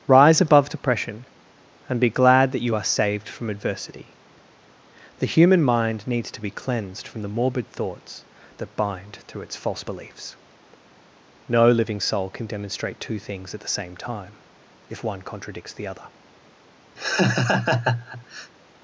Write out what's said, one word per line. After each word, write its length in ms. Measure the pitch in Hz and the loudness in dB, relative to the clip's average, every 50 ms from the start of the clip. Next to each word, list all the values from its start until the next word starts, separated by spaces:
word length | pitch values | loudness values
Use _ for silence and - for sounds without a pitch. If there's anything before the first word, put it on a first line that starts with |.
| _ | _
Rise 340 | - 131 131 139 160 160 - | 8 8 8 10 8 8 6
above 280 | 175 151 160 143 135 - | 6 6 6 6 6 2
depression 580 | - - - 139 120 - - - 104 113 123 - _ - _ _ _ _ _ _ _ _ - | -8 -4 -2 -2 -2 -2 -4 -8 -10 -12 -16 -20 _ -20 _ _ _ _ _ _ _ _ -8
and 120 | - 131 117 | -6 0 2
be 100 | 123 117 | 2 2
glad 420 | - - 127 127 127 131 135 131 | 4 6 6 8 8 8 6 2
that 100 | 135 120 | 0 -2
you 140 | 120 120 113 | -2 -2 -2
are 120 | 107 - | -2 -2
saved 420 | - - - 107 104 104 104 - | -2 0 0 0 0 0 -4 -6
from 220 | - - - 117 110 | -10 -12 -8 -6 -6
adversity; 680 | 104 101 - 110 98 - - - - - - - - _ _ _ - - _ _ _ _ _ _ _ _ _ _ _ - - - _ | -6 -4 -4 -6 -6 -6 -10 -14 -14 -18 -18 -20 -20 _ _ _ -20 -20 _ _ _ _ _ _ _ _ _ _ _ -20 -20 -20 _
the 80 | - 139 | -4 -4
human 360 | 117 - 156 170 180 190 180 | 2 4 6 6 6 6 4
mind 460 | 156 127 120 117 113 113 110 104 - | 4 4 2 2 0 0 -2 -4 -4
needs 240 | 127 123 120 113 - | -4 -4 -4 -4 -6
to 80 | - - | -10 -8
be 100 | 107 101 | -8 -8
cleansed 560 | - - - - 123 117 104 95 95 - - | -8 -6 -4 -4 -4 -2 -4 -6 -10 -14 -16
from 160 | - - 113 | -12 -10 -8
the 60 | 104 | -8
morbid 420 | 101 104 113 123 131 127 127 117 - | -6 -2 0 -2 0 -2 -4 -8 -6
thoughts 560 | - - 110 95 87 - _ - - - - _ _ - - - - | -6 -6 -6 -6 -6 -10 _ -20 -20 -20 -20 _ _ -20 -20 -20 -12
that 200 | - 113 - _ | -12 -12 -8 _
bind 400 | - 107 101 98 90 95 104 104 - - | -2 -2 -2 -4 -8 -12 -16 -18 -20 -20
through 140 | - - 104 | -14 -12 -12
its 160 | 92 - - | -10 -10 -12
false 260 | - - 110 95 - | -6 -6 -6 -6 -4
beliefs. 560 | - - 98 90 85 - - - - - - - _ _ _ _ _ _ - _ _ _ _ _ _ _ _ _ _ _ _ _ _ - | -8 -10 -10 -10 -12 -16 -18 -16 -18 -18 -18 -20 _ _ _ _ _ _ -20 _ _ _ _ _ _ _ _ _ _ _ _ _ _ 2
No 220 | 120 117 117 120 | 4 6 8 8
living 300 | 120 113 113 107 107 101 | 6 4 2 -2 -2 -4
soul 280 | - - - 101 95 95 | -4 -2 -2 -2 -4 -4
can 160 | - - 117 | -8 -10 -8
demonstrate 560 | 107 113 101 101 98 - - - 101 - - | -8 -6 -8 -8 -8 -8 -6 -6 -6 -6 -8
two 180 | - - 113 101 | -8 -6 -6 -6
things 360 | - - 101 92 92 92 - | -6 -8 -10 -10 -10 -12 -12
at 60 | 101 | -10
the 80 | - - | -8 -6
same 280 | - - 92 90 90 | -6 -6 -6 -10 -12
time, 400 | 87 - - 117 104 92 95 107 - - _ _ _ - _ _ _ - | -12 -10 -8 -8 -8 -10 -14 -18 -20 -20 _ _ _ -20 _ _ _ -14
if 160 | _ 110 - | _ -12 -8
one 200 | - 113 101 95 | -6 -6 -6 -6
contradicts 500 | 92 - - 101 - - 95 90 - - | -10 -12 -12 -10 -12 -12 -12 -12 -14 -14
the 140 | - - 101 | -12 -10 -10
other. 220 | 98 95 - - - _ - - _ _ _ _ - _ _ _ _ _ _ _ _ _ - - - - - - 123 - - 127 123 127 123 - - - 120 - 131 123 117 - - - 120 - - - - - - _ _ _ _ _ _ | -10 -10 -12 -16 -20 _ -20 -20 _ _ _ _ -20 _ _ _ _ _ _ _ _ _ -10 -8 -4 0 2 2 2 2 0 0 2 0 0 0 0 0 0 0 -2 -2 -2 -6 -12 -18 -18 -18 -18 -20 -20 -20 -20 _ _ _ _ _ _